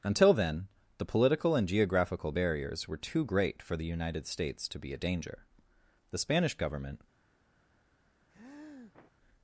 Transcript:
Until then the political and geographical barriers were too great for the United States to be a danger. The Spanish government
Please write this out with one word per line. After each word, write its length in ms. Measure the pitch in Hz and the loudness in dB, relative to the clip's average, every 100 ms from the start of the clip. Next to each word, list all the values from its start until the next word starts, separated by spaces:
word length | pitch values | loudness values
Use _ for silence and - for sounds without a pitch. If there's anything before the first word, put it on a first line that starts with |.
Until 300 | 101 104 196 | 0 6 8
then 340 | 139 85 78 98 _ _ - | 8 2 0 -8 _ _ -10
the 80 | |
political 500 | 101 110 127 151 170 | -2 4 4 4 2
and 120 | 151 90 | 2 2
geographical 640 | 101 98 92 90 87 80 | 2 4 2 2 -2 -2
barriers 580 | 78 87 76 69 - - | 0 0 0 -4 -8 -8
were 100 | 78 | -8
too 280 | - 160 | -2 -2
great 380 | 151 95 92 - | 0 2 0 -2
for 140 | - 85 | -8 -4
the 80 | |
United 420 | 82 82 85 78 - | -4 -4 -4 -4 -8
States 400 | - 78 - - | -4 -4 -4 -10
to 100 | 76 | -10
be 140 | 67 | -10
a 40 | 67 | -4
danger. 480 | 85 87 67 - _ _ _ _ _ _ _ | -2 -2 -6 -12 _ _ _ _ _ _ _
The 80 | - | -8
Spanish 360 | - 160 165 | 0 0 0
government 460 | - 76 71 69 - - _ _ _ _ _ _ _ _ _ _ _ _ 196 240 294 302 277 226 - - _ _ _ | -2 -4 -4 -8 -10 -16 _ _ _ _ _ _ _ _ _ _ _ _ -20 -20 -18 -18 -18 -20 -20 -20 _ _ _